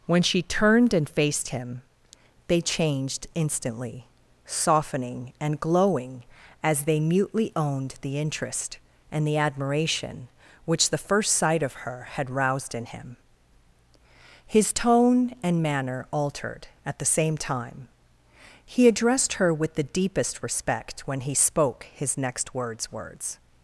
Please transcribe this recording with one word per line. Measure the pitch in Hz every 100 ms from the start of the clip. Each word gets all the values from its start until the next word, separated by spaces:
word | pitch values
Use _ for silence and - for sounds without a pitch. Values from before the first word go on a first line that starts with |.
| -
When | 175
she | 175 180
turned | - - 214 226 240
and | 185 143
faced | - 147 - -
him, | 123 123 123 _ _ _ - _ _ -
they | 175
changed | 165 - 160 139 - - -
instantly, | 170 151 - 131 113 123 120 - _ _ _
softening | - - - 156 147 135 123 127 127 _
and | 151 151
glowing | 160 175 196 160 127 127 - - - -
as | 156 147
they | 147 156
mutely | 156 180 202 220 226
owned | - 147 135 131 -
the | 139 139
interest | 156 - 117 - - - _ _ -
and | 156 151
the | 151
admiration | 151 139 139 147 160 - 120 - 120 _ - -
which | - 160 -
the | 151
first | - 202 208
sight | - 160 165
of | 139
her | - - 123 123
had | - 135
roused | 131 131 135 -
in | 120
him. | 117 113 123 123 _ _ _ _ _ _ _ _ _ - - -
His | - 214 196
tone | - 233 240 247 247 247 -
and | 180 170
manner | 156 139 131 127 -
altered | 151 143 - 117 113 - _ 143
at | -
the | 139
same | - 160 156
time. | - 131 120 - 127 _ _ _ _ - - - -
He | - 240
addressed | 214 233 262 -
her | - 180
with | 156 156 -
the |
deepest | 143 180 190 - 123 -
respect | 120 - - 113 - -
when | - 135
he | 131
spoke | 131 - - 143 110 -
his | - 139 -
next | 131 - -
words | 127 120 113 -
words. | 113 82 - - - _ _